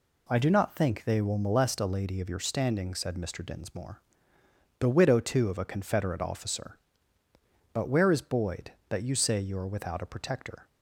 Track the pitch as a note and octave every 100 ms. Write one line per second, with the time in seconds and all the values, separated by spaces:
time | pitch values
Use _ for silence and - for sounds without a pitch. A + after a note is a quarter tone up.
0 | _ _ _ A#2+ C#3+ G3+ - - D3+ G#2
1 | - A2 G2+ G#2 G2+ A2+ B2+ - G2 G2
2 | F#2+ F#2+ F2+ F2 - - C3 G#2 F#2 F2+
3 | F#2+ F2+ F2+ - F2 E2 - F#2 - -
4 | _ _ _ _ _ _ _ _ B2+ C3+
5 | F3 A#2 - C3+ A2 F2+ F2+ G2+ - A2
6 | F#2 E2+ E2+ F2+ - - - - _ _
7 | _ _ _ _ _ _ _ A2+ A#2+ C#3+
8 | F#3+ D3 - B2 G#2 E2+ - _ _ G2+
9 | B2 C3+ - G#2+ G2 F#2+ F#2+ G2+ F2 E2+
10 | E2+ G#2+ - C3+ - - - _